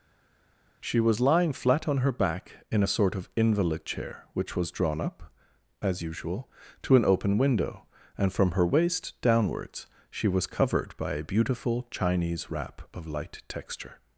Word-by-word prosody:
She 120 - +1
was 115 0 +3
lying 160 +4 +4
flat 130 +4 +2
on 140 -2 +2
her 135 +2 +3
back 95 -9 -3
in 105 -2 +3
a 100 - +4
sort 100 -2 +2
of 90 - -7
invalid 105 -8 +2
chair, - - -7
which - - -3
was 85 -2 -1
drawn 80 -2 -1
up, - - -7 0.5
as 95 -3 -1
usual, 80 0 -5 0.3
to 130 - +5
an 125 - +8
open 100 +1 +3
window, 130 -2 +1 0.3
and 95 -1 +1
from 95 -4 +3
her 90 -1 +3
waist 170 - +1
downwards 115 -4 +1 0.2
she 105 - -1
was 95 -1 +1
covered - - 0
by - - -3
a 75 +1 -4
beautiful 120 - 0
Chinese 90 -3 -1
wrap - - -8
of 80 -3 -9
light 75 -1 -7
texture. - - -9
100 Hz, 165 wpm, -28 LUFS, 90-125 Hz, 0.5 s, an